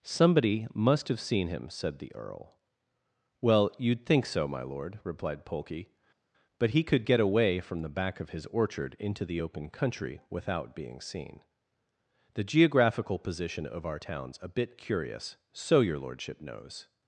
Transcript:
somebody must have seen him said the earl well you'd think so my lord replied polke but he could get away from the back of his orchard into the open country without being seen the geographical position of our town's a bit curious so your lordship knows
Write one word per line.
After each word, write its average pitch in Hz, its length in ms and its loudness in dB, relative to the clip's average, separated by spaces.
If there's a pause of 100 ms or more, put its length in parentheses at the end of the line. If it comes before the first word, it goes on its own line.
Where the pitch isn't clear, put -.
somebody 123 680 4
must 123 360 4
have 117 100 -2
seen 95 280 0
him 71 220 -6
said 76 300 -6
the - 160 -14
earl 50 420 -14 (840)
well 107 380 6
you'd 120 280 0
think 143 200 4
so 76 220 0
my 67 160 -6
lord 69 400 -8
replied 80 420 -6
polke 82 440 -8 (680)
but 117 120 2
he 156 140 4
could 123 200 4
get 123 140 4
away 101 400 4
from 87 220 -8
the 78 80 -6
back 95 320 -4
of 85 80 -8
his 80 180 -10
orchard 98 520 -2
into 101 260 -4
the 82 160 -4
open 80 300 -8
country 76 500 -6 (100)
without 85 460 -6
being 64 240 -12
seen - 440 -14 (920)
the 107 100 -4
geographical 123 760 4
position 85 480 -6
of 80 180 -8
our 78 160 -6
town's 67 440 -10
a 90 80 -12
bit 120 280 -4
curious 69 600 -6 (160)
so - 260 4
your 85 200 2
lordship 64 420 -10
knows 55 480 -14 (200)